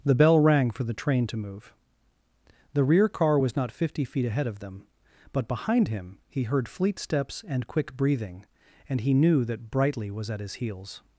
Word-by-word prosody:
The 140 -2 +4
bell 155 +4 +8
rang 150 -5 +5
for 130 - -5
the 115 -1 -4
train 125 +1 0
to 115 - -7
move. 100 -1 -10 1.0
The 145 -1 +3
rear 170 +10 +6
car 155 -7 +2
was 130 -5 +1
not 125 -4 -2
fifty 155 -1 -3
feet 130 0 -3
ahead 120 +4 -2
of 100 -3 -7
them; 100 -1 -13 0.5
but 130 -5 -2
behind 220 - +1
him 95 -3 -8
he 135 -4 -3
heard 125 +1 -1
fleet 195 +1 -2
steps 140 -4 -3
and 130 -3 -3
quick 150 -4 -4
breathing, 110 -9 -2 0.4
and 130 -4 -2
he 135 +3 +2
knew 150 -1 +5
that 115 -1 -7
Brightly 135 -5 0
was 110 +2 -7
at 105 -2 -5
his 100 -2 -8
heels. 100 -6 -8
130 Hz, 200 wpm, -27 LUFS, 110-145 Hz, 1.0 s, bell